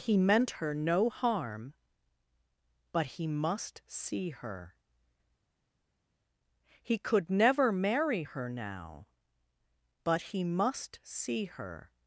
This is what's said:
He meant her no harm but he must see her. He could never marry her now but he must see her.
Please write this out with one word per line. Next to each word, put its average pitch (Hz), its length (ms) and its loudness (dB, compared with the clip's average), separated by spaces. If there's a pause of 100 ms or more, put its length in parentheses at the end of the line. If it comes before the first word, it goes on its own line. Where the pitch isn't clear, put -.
He 214 160 4
meant 208 340 6 (100)
her 151 120 -2
no 170 380 2
harm 135 640 -2 (1160)
but 160 140 2
he 160 220 -6
must 156 580 -2
see - 460 -6
her. 101 440 -10 (2000)
He 233 140 -2
could 196 320 2
never 233 420 6
marry 208 520 0
her 139 280 -6
now 95 580 -8 (1000)
but 165 160 2 (100)
he 185 140 -2
must 185 580 -2
see - 400 -6
her. 95 480 -10 (160)